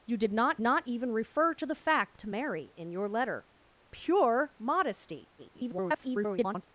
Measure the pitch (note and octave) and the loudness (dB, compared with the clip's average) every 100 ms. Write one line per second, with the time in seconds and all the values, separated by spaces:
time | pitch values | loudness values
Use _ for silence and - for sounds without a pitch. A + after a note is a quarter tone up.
0 | - A#3 G#3+ G#3+ C4 D#4 A#3 D4+ - A#3+ | -4 0 2 4 2 2 2 2 0 -4
1 | B3 A3 A3+ - E4 D#4 D4 D#4 - D4+ | -2 -2 0 2 2 2 -4 -2 2 2
2 | G3+ - G#3 G3+ C#4+ E3+ B2+ - E3+ F3 | 0 -8 -8 -4 -4 -4 -8 -12 -8 -4
3 | G3+ A3 A#3+ C3 - _ _ _ _ - | -2 -2 -2 -4 -10 _ _ _ _ -8
4 | - F#4+ D4 A#3+ D4 _ A3+ E4+ D#4+ G3 | 0 4 6 4 0 _ -2 0 0 -4
5 | - D3 E2 - B2 - B3 F3+ F#3 D#4 | -10 -12 -14 -20 -20 -10 -8 -4 -2 -2
6 | C4 B3+ G#3 F#3+ F#3+ G#3+ - | -2 -2 0 0 -2 -2 -8